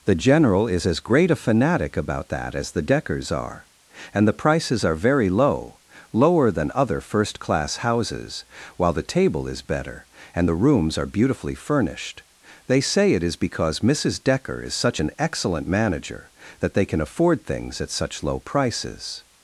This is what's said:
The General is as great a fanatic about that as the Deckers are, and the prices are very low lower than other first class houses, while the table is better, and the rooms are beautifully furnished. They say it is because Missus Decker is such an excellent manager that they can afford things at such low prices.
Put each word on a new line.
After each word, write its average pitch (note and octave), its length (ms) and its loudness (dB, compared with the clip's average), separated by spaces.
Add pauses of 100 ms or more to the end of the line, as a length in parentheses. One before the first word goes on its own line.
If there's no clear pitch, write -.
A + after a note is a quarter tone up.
The G2+ 100 4
General A#2 520 4
is F2+ 200 0
as E2+ 120 0
great D#3+ 300 2
a D#3+ 60 4
fanatic A#2+ 600 2
about C#2+ 360 -4
that B1+ 260 -6
as C#2+ 160 -6
the E2+ 100 -2
Deckers D2+ 520 -2
are, - 340 -6 (460)
and G#2 120 4
the G#2 140 2
prices D3+ 460 2
are E2 100 2
very A2+ 340 2
low F2+ 460 0 (360)
lower C#3 380 4
than D#2+ 240 0
other A#2+ 260 0
first - 400 -2
class D#2 380 -2
houses, G#2+ 680 -4 (340)
while F2 160 2
the D2+ 100 -2
table F#2 440 0
is C2 140 -8
better, C2 460 -6 (260)
and F2 160 2
the E2+ 80 2
rooms F#2 420 4
are C#2+ 100 -2
beautifully E2+ 480 -2
furnished. - 680 -4 (440)
They C3 140 2
say G3 340 2
it E2+ 100 0
is E2+ 100 0
because E2 480 -2
Missus A#2 380 0
Decker C3 420 -2
is - 120 -8
such - 260 0
an D2+ 200 -2
excellent G2 480 -2
manager F2 640 -2 (300)
that F2 140 -2
they G2+ 100 4
can F2+ 160 0
afford E3 460 0
things B1 340 -6
at D2+ 100 -6
such - 320 -6
low C2+ 160 -2
prices. - 840 -6 (200)